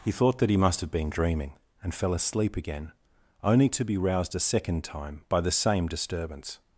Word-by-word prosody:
He 105 - 0
thought 125 +4 +2
that 120 - +3
he 105 - +4
must 95 -1 +3
have 85 -4 -7
been 80 -3 -2
dreaming, 80 -3 -2 0.3
and 85 - -5
fell 90 +2 -1
asleep 105 +4 0
again, 75 +2 -8 0.5
only 125 +6 +6
to 125 - -1
be 105 -3 -2
roused 95 -2 -1
a - - -2
second 85 -2 0
time 75 -1 -10
by 85 - +3
the 90 +1 -1
same 90 0 +3
disturbance. 80 -2 -6
90 Hz, 205 wpm, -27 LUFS, 80-105 Hz, 0.5 s, only